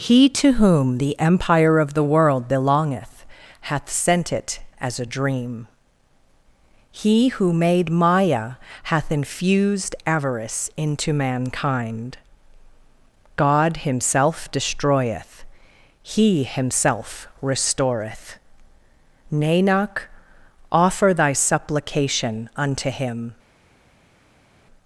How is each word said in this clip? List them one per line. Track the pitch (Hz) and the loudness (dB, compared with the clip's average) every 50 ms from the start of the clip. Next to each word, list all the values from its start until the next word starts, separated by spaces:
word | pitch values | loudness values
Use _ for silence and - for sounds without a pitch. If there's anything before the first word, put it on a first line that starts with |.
He | - - 240 254 269 277 | 4 6 6 8 8 6
to | 277 - - 285 254 | 4 4 4 4 6
whom | 233 214 196 175 147 135 127 123 | 6 6 6 6 4 2 2 0
the | 123 139 139 151 - | 0 -2 -2 0 0
empire | 156 160 180 180 - - 170 165 160 160 160 | 2 2 2 2 2 2 4 4 6 6 4
of | 156 156 143 147 | 4 2 2 0
the | 156 147 143 | 0 0 2
world | 151 160 160 151 135 127 120 | 4 4 4 4 2 0 0
belongeth | 123 135 135 131 139 139 147 160 147 131 - - - - - - - - - - - - _ - - | -2 -2 0 2 2 2 2 0 -2 -4 -8 -10 -16 -20 -20 -20 -20 -20 -20 -20 -20 -20 _ -8 -6
hath | 151 135 - - | -6 -6 -6 -6
sent | - - - - 175 175 160 - 139 | -6 -2 2 2 2 2 0 -2 -6
it | 110 - - - - - - _ - | -6 -6 -8 -12 -12 -12 -18 _ -8
as | - 127 120 - | -8 -6 -6 -6
a | 123 | -8
dream. | 117 - 131 139 139 135 127 120 123 120 113 113 _ _ _ _ _ _ _ _ _ _ _ _ _ _ _ _ _ _ _ _ _ _ _ _ _ | -8 -4 -4 -2 -2 -2 -4 -6 -8 -10 -12 -14 _ _ _ _ _ _ _ _ _ _ _ _ _ _ _ _ _ _ _ _ _ _ _ _ _
He | _ - - 214 220 226 247 | _ -4 0 2 4 4 2
who | 262 - - 202 175 170 | 2 0 0 0 0 2
made | 165 170 170 175 180 180 160 | 2 2 2 2 2 0 0
Maya | 165 170 170 170 180 190 196 175 139 113 110 117 127 - - - - - - | 0 2 2 4 4 2 2 2 0 -2 -4 -8 -12 -14 -18 -20 -20 -16 -6
hath | - 165 156 - - | -2 -2 -2 0 -2
infused | 160 147 139 - - - 175 185 196 196 202 202 202 190 190 - - - _ | -2 -2 -4 -6 -6 -4 0 0 2 2 2 0 -2 -4 -6 -8 -12 -6 _
avarice | 160 160 160 139 135 123 113 113 110 - - - - _ | -2 -2 0 -2 -2 -4 -4 -6 -8 -8 -8 -8 -8 _
into | - 156 151 147 - - 160 147 | -4 -4 -4 -2 -2 -2 -2 -2
mankind. | 147 135 131 127 123 127 127 - - - 143 131 127 117 113 113 110 113 127 - - _ _ - _ _ - - - - - - - - _ _ _ _ _ _ _ _ _ _ | 0 -2 -2 -2 -2 -4 -6 -6 -4 -4 -2 -2 -2 -4 -6 -8 -10 -10 -12 -14 -18 _ _ -20 _ _ -20 -20 -20 -20 -20 -20 -20 -20 _ _ _ _ _ _ _ _ _ _
God | - 151 143 147 147 156 165 160 | 0 0 2 2 2 2 0 -2
Himself | - - 151 127 123 - - - 139 135 156 165 - - - - | -4 -4 -4 -4 -2 -2 0 0 2 2 2 0 -4 -12 -6 -6
destroyeth, | 135 - - - - - 143 143 135 127 117 104 80 - - - - - - - - - - _ _ _ _ _ _ | -6 -4 -4 -6 -2 0 2 2 2 0 -2 -6 -8 -12 -16 -20 -20 -20 -20 -20 -20 -20 -20 _ _ _ _ _ _
He | _ - - 208 220 214 190 147 127 | _ -4 2 4 4 4 4 2 0
Himself | - - 139 131 127 - - - 147 120 104 - - - - - - - - | -2 -2 -2 -2 -2 -2 0 0 0 0 0 -6 -14 -16 -18 -18 -20 -14 -6
restoreth. | - 135 131 - - - - - 139 127 123 110 104 110 - - - - - - _ - - - - - - _ _ _ _ _ _ _ _ _ _ - 151 | -4 -4 -2 -2 -2 -4 -2 0 0 0 0 -2 -4 -8 -10 -14 -18 -20 -20 -20 _ -20 -20 -20 -20 -20 -20 _ _ _ _ _ _ _ _ _ _ -6 -4
Nanak, | 151 151 156 165 180 190 190 190 190 202 202 - - - - - - _ _ - - - - _ _ - - | -2 0 2 2 2 2 2 2 0 -2 -4 -8 -12 -12 -12 -20 -20 _ _ -20 -20 -20 -20 _ _ -8 -2
offer | - 165 175 185 - - 208 196 185 | 2 2 2 2 2 2 2 2 4
thy | 165 156 143 135 | 4 2 2 2
supplication | - - - 165 147 - - 151 147 - - - 151 139 135 - - - 117 110 110 117 113 _ | 0 0 0 0 -2 -2 -2 -4 -4 -4 -2 -2 -2 0 0 -2 -4 -4 -4 -6 -6 -10 -10 _
unto | - 143 139 135 - - 139 | -4 -4 -2 -2 -4 -4 -6
Him. | 123 - 135 123 117 117 117 117 110 _ _ _ _ _ _ _ _ _ _ _ _ _ _ _ _ _ _ _ _ _ _ _ _ _ _ _ - _ _ | -6 -4 -6 -6 -6 -8 -10 -10 -14 _ _ _ _ _ _ _ _ _ _ _ _ _ _ _ _ _ _ _ _ _ _ _ _ _ _ _ -20 _ _